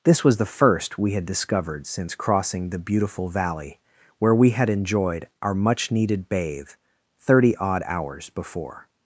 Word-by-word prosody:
This 170 -2 +5
was 135 -6 +6
the - - -1
first - - +2
we 100 +1 0
had 100 -4 -4
discovered 80 -6 -3
since 90 -3 -7
crossing 95 -3 -1
the 90 - -6
beautiful 105 0 -2
valley 85 -6 -5 0.4
where 110 +1 +4
we 125 +2 +7
had 125 +1 +1
enjoyed 100 -5 -1 0.2
our 100 0 -1
much 110 +6 0
needed 110 -4 0
bathe 80 -8 -5 0.5
thirty 130 -4 +5
odd 95 -2 -2
hours 75 -6 -7
before. - - -10
95 Hz, 160 wpm, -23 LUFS, 90-110 Hz, 0.5 s, we